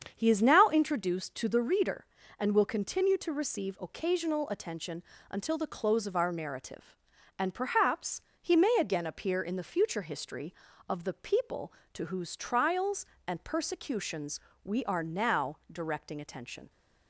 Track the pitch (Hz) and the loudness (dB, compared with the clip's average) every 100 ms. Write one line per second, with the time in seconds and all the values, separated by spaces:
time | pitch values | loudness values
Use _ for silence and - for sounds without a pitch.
0 | - - 226 208 233 330 427 311 302 285 | -20 2 4 6 8 8 8 6 2 0
1 | 185 185 - - 226 233 233 392 320 - | 0 -2 -4 -4 0 2 2 2 0 -2
2 | _ _ - - 208 208 202 226 196 381 | _ _ -20 -4 2 4 4 0 -2 0
3 | 381 381 - 285 285 - 196 190 175 - | 2 2 0 -4 -4 -4 -6 -6 -12 -4
4 | 339 359 320 302 294 208 - 165 - 170 | 0 0 0 -2 -2 -6 -6 -8 -6 -8
5 | - - - 214 - 320 202 - 214 226 | -10 -20 -8 -6 -2 -2 -2 -2 2 2
6 | 202 180 175 170 151 135 - - - _ | 0 0 0 -2 -6 -8 -10 -18 -20 _
7 | _ _ - - 190 - 254 453 285 311 | _ _ -20 -4 -4 -2 0 2 2 2
8 | - - _ _ - 339 392 480 202 185 | -6 -10 _ _ 2 6 6 4 2 0
9 | 165 - 196 185 175 185 - 339 440 - | -2 -4 -2 -2 -2 -6 -4 0 2 0
10 | 156 - - 123 151 - - - - 180 | -6 -10 -8 -8 -10 -12 -20 -20 -6 -4
11 | 170 - - 427 - - - - _ - | -4 -6 0 0 0 -8 -8 -14 _ -8
12 | 147 185 170 - - 240 294 370 392 392 | -4 -4 -6 -10 -2 2 2 2 -2 -4
13 | - _ - 170 - 320 - 359 - 226 | -10 _ -8 -8 -2 -4 -2 -8 -4 -4
14 | - 156 147 - _ _ - 220 - 180 | -4 -6 -8 -10 _ _ -4 -2 0 -2
15 | 160 170 233 170 135 - _ 170 160 151 | -2 -2 2 2 0 -6 _ -8 -4 -4
16 | - 151 143 135 120 - 127 _ _ _ | -6 -10 -10 -12 -12 -14 -16 _ _ _